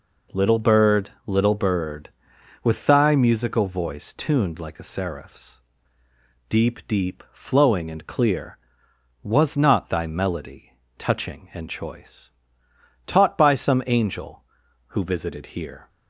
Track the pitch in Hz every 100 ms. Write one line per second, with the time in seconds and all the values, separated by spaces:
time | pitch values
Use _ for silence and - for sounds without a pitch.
0 | _ _ _ 95 98 113 113 110 107 104
1 | 98 _ - 98 101 104 98 90 80 76
2 | 73 _ _ _ - - 117 - - 143
3 | 151 147 120 113 117 117 98 90 85 73
4 | - - - 143 95 80 78 - 90 -
5 | 92 71 - - - - _ _ _ _
6 | _ _ _ _ _ 110 117 117 - 104
7 | 92 - - _ - 131 143 95 80 80
8 | - - 120 85 69 - _ _ _ _
9 | _ _ 101 120 156 143 147 107 - 85
10 | 82 82 95 82 69 69 _ _ _ _
11 | - 110 - 76 92 85 80 - 80 58
12 | - - - _ _ _ _ _ _ _
13 | - 185 196 - 147 139 - 127 127 120
14 | 107 92 78 - _ _ _ _ _ 104
15 | 87 90 85 76 - 87 76 69 - _